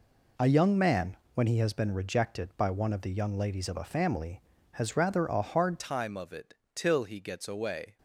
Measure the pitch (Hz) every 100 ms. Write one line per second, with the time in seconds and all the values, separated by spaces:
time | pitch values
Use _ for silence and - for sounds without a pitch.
0 | _ _ _ - 131 143 190 196 185 101
1 | 87 - _ - 117 117 113 - 107 95
2 | 95 120 113 - 87 - 101 95 110 101
3 | 95 95 104 101 104 95 90 87 85 156
4 | 180 90 82 90 _ _ _ - 113 -
5 | 180 190 165 113 104 160 180 170 - 131
6 | 113 98 87 82 - - _ - 170 151
7 | 101 104 92 90 - 101 110 82 90 _